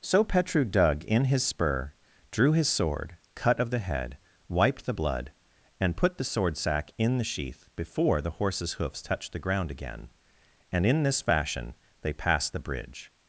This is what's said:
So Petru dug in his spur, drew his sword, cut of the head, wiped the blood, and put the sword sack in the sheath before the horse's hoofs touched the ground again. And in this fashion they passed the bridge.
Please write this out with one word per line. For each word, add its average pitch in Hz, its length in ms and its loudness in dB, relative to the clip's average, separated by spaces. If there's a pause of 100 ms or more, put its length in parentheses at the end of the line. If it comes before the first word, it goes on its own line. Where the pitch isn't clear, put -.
So 202 220 4
Petru 175 420 2
dug 87 380 4
in 117 220 2
his 131 180 2
spur, 71 500 -2 (380)
drew 135 220 4
his 160 140 2
sword, 78 500 -2 (180)
cut 123 240 2
of 120 100 0
the 120 100 -2
head, 67 380 -4 (320)
wiped 95 360 2
the 123 80 -2
blood, 69 400 -2 (480)
and 87 180 2
put 185 200 2
the - 60 -4
sword 90 320 0
sack 76 420 -2
in 123 200 0
the 120 60 -2
sheath - 520 -8
before 85 460 0
the 82 100 -2
horse's 92 420 -2
hoofs - 280 -4
touched - 320 -6
the 87 60 -6
ground 92 300 -2
again. 57 400 -10 (600)
And 90 140 2
in 147 180 4
this 139 180 0
fashion 73 520 -2 (280)
they 76 120 -2
passed - 400 0
the 78 60 -6
bridge. 65 520 -10 (160)